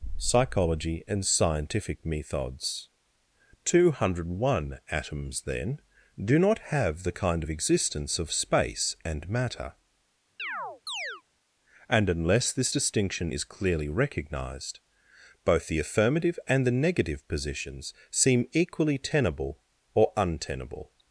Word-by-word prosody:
PSYCHOLOGY 80 -10 +1
AND 100 -1 -2
SCIENTIFIC 75 -5 +1
METHODS 75 -5 -4 0.7
two 175 0 +6
hundred 90 - -1
one 90 - -1
atoms, 70 -5 -4
then, 135 +5 -5 0.5
do 145 +9 +6
not 205 +5 +5
have 90 - -2
the 90 - -1
kind 85 -4 -1
of 80 - -7
existence 80 - +1
of - - -5
space - - +2
and 80 +1 -6
matter; 120 +1 -3 2.2
and 105 -3 +5
unless 90 +8 +3
this 130 -1 +1
distinction 95 - 0
is - - -3
clearly 85 -5 -2
recognized, 75 - -4 0.6
both - - +3
the 80 - 0
affirmative 155 - +2
and 130 0 +4
the 125 - +4
negative 125 - +1
positions 70 -3 -6 0.2
seem 125 -2 +5
equally 160 -4 +1
tenable 85 - -1 0.3
or - - +6
untenable. 80 -9 -3
90 Hz, 110 wpm, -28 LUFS, -, 2.2 s, two